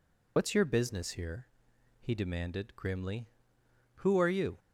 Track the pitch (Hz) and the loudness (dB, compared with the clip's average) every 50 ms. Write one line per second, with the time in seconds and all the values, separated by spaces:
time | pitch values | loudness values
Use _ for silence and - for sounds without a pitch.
0 | _ _ _ _ _ _ _ 160 - - - 208 196 139 117 117 120 120 104 90 | _ _ _ _ _ _ _ 0 0 2 2 2 2 4 2 2 2 0 -4 -6
1 | 85 - - - 85 82 82 120 - _ _ _ _ _ _ _ _ _ _ _ | -6 -6 -6 -6 -6 -6 -8 -10 -12 _ _ _ _ _ _ _ _ _ _ _
2 | - - 117 104 101 90 87 87 87 87 87 98 101 - _ - - 95 95 92 | -4 -4 -2 -2 0 -2 -2 -2 -2 -2 -4 -6 -6 -8 _ -6 -4 -4 -2 -2
3 | 92 95 101 117 117 _ _ _ _ _ _ _ _ _ _ _ _ _ _ - | -4 -4 -6 -6 -8 _ _ _ _ _ _ _ _ _ _ _ _ _ _ 0
4 | - 190 196 185 175 170 185 196 170 117 87 - _ _ | 2 4 4 6 4 4 2 0 0 -2 -4 -8 _ _